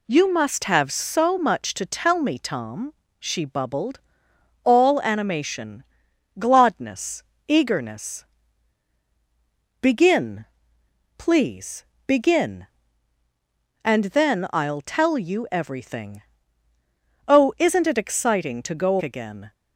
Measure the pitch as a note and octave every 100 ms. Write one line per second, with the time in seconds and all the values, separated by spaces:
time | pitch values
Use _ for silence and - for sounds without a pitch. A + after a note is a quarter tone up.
0 | - C4+ F#4+ F4 C#4+ - - E3 C3+ -
1 | - - E4 F#4 C#4+ F3+ - - G3 -
2 | E4+ F4 B3+ B2+ - C#3 A2+ C3+ C#4 _
3 | _ _ - - D3 C#3 B2+ C#3 A3 -
4 | _ _ _ _ _ _ B3 B3 C4 C#4+
5 | - G#3+ G#3 E3 C#3+ - A2 G#2 - _
6 | _ _ _ - A3+ C4 A#3+ - A2 G2
7 | - - _ _ - D#4 B3+ F3+ A2+ A2
8 | - - _ _ _ _ _ _ _ _
9 | _ _ _ _ _ _ _ _ C4 A3+
10 | F4 D#4+ A#2 G#2 A2+ _ _ _ _ _
11 | _ - - E4 E3+ F#2+ - - _ _
12 | - C4 D#4+ E4 C#3+ F#2 F#2 _ _ _
13 | _ _ _ _ _ _ _ _ A3 A3
14 | G3 C#4+ D4+ G3 F#3 E3 D3 D3 - -
15 | E4 D4 E3+ G3+ B3 F3 D3+ C3 - A#2+
16 | G#2 G2+ _ _ _ _ _ _ _ _
17 | _ _ - D4 C4+ - E4+ F#4 D#4+ B3
18 | G3+ - A#3+ G3+ D3+ A#2+ - D#3+ F#3 F#3+
19 | D#3 B2+ A2+ G#2 G#2 _ _